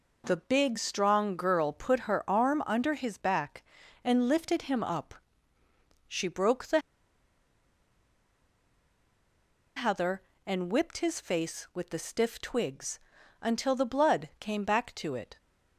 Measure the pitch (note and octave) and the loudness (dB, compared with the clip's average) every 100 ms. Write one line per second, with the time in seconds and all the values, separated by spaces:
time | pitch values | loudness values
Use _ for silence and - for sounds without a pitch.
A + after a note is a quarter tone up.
0 | _ _ - F3 _ C4 C#4 A3+ - - | _ _ -2 -2 _ 2 4 0 -6 0
1 | G3+ G#3 G#3 F3 F3+ F3 D3 D3 - B3+ | 4 4 2 -2 0 2 0 -2 0 0
2 | A3 G3 - G3+ B3+ D4+ - A3+ C4+ C#4+ | 2 -2 2 2 2 0 0 0 0 -2
3 | B3 F#3+ F#3 F3+ D3 - _ - - - | -6 -4 -2 0 -2 -12 _ -20 -20 -6
4 | B3 B3 B3 D#4+ - E4+ - B3+ F3+ E3 | 2 2 4 2 2 -4 0 -2 0 -4
5 | - - _ _ _ _ _ _ _ _ | -6 -20 _ _ _ _ _ _ _ _
6 | _ - F3+ - G3 B3 - D#4 - _ | _ -6 -4 2 2 2 2 0 0 _
7 | _ _ _ _ _ _ _ _ _ _ | _ _ _ _ _ _ _ _ _ _
8 | _ _ _ _ _ _ _ _ _ _ | _ _ _ _ _ _ _ _ _ _
9 | _ _ _ _ _ _ _ - A#3+ F#3+ | _ _ _ _ _ _ _ -2 -2 2
10 | F3+ F#3+ _ _ - F#3+ F3 A#3+ E4+ - | 0 -2 _ _ -4 -4 0 0 0 -2
11 | E4+ - - E3+ E3 - - F3+ F3 E3 | -4 -4 -4 -2 -2 -8 -12 -10 -8 -8
12 | - - A3+ - - B3 D#3+ C3+ - - | -6 -2 -2 -2 -4 -2 -2 -6 -12 -12
13 | _ _ - _ A3+ A3+ C4+ C4 B3 C4+ | _ _ -20 _ -4 -2 0 0 0 4
14 | D#4 F3 D3+ _ - G#3 G3+ G#3+ - - | 4 4 -2 _ -6 -4 0 0 -2 -8
15 | E3 B2 - - _ _ _ | -6 -6 -10 -18 _ _ _